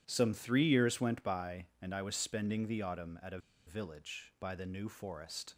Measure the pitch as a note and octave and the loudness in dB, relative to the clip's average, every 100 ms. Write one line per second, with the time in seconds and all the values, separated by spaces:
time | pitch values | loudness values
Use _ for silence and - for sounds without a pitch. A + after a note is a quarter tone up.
0 | - - A2+ G#2 - B2+ D#3+ B2+ A#2+ - | -4 4 4 4 2 6 8 8 6 4
1 | A#2+ A2+ - F#2 F2+ F2+ F2+ _ F#2 G2 | 0 0 0 -2 -2 -8 -12 _ -6 -4
2 | G2 - - A2 G#2 A2 A2 A2 F#2+ F2 | -2 -4 -2 -2 0 0 0 -2 -2 -4
3 | E2+ E2+ F#2 F#2 _ _ - G#2+ F#2+ D2+ | -6 -10 -10 -10 _ _ -10 -6 -6 -8
4 | - - - _ F#2+ F#2 F#2+ F#2+ G#2 - | -12 -12 -14 _ -8 -6 -6 -6 -8 -8
5 | G2+ D#2 D#2+ - - | -8 -8 -8 -10 -10